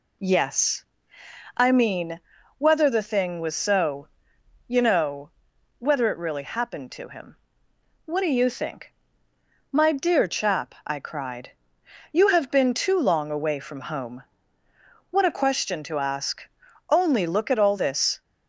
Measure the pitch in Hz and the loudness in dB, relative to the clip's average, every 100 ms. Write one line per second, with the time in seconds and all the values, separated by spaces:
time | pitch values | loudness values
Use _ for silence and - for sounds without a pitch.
0 | _ _ 190 180 139 - - - _ _ | _ _ 2 2 2 -2 -2 -4 _ _
1 | _ - - - - - 254 254 226 180 | _ -20 -20 -20 -12 0 4 4 2 0
2 | 170 170 _ _ _ _ 302 311 294 226 | -6 -10 _ _ _ _ 2 4 4 2
3 | 208 208 180 175 165 156 - 196 160 143 | 0 -2 -2 -4 -4 -4 0 2 0 -2
4 | 147 _ _ _ _ _ _ 247 240 185 | -14 _ _ _ _ _ _ 0 2 2
5 | 151 143 147 _ _ _ _ _ 247 277 | 0 -6 -14 _ _ _ _ _ 0 2
6 | 226 165 170 147 139 - 240 156 127 - | 2 0 -4 -4 -6 -6 -6 -6 -10 -12
7 | 117 117 - - _ _ _ _ _ _ | -14 -14 -18 -20 _ _ _ _ _ _
8 | - 349 370 247 247 - 123 - - _ | -6 -2 0 2 0 0 -8 -8 -20 _
9 | _ _ _ _ _ _ _ 277 311 285 | _ _ _ _ _ _ _ 2 2 2
10 | 339 339 190 - 208 175 127 - - 147 | 2 2 2 0 0 0 -4 -12 -8 -8
11 | - 151 131 123 - _ _ _ _ - | -6 -8 -8 -10 -14 _ _ _ _ -20
12 | - 311 403 359 269 277 254 247 - 381 | -4 2 4 4 2 2 2 0 0 2
13 | 233 165 151 151 151 143 - 139 127 151 | 2 0 -2 -2 -2 -4 -8 -12 -6 -6
14 | 123 123 - _ _ _ _ _ _ _ | -6 -12 -18 _ _ _ _ _ _ _
15 | _ 381 370 - 269 269 - 165 147 151 | _ 2 2 2 0 0 -4 -6 -4 -2
16 | 139 139 - - - _ - _ - 330 | -2 -2 -6 -8 -14 _ -20 _ 2 2
17 | 359 247 170 190 220 233 202 202 156 - | 4 2 2 0 0 2 2 2 -2 0
18 | - - _ _ | -4 -4 _ _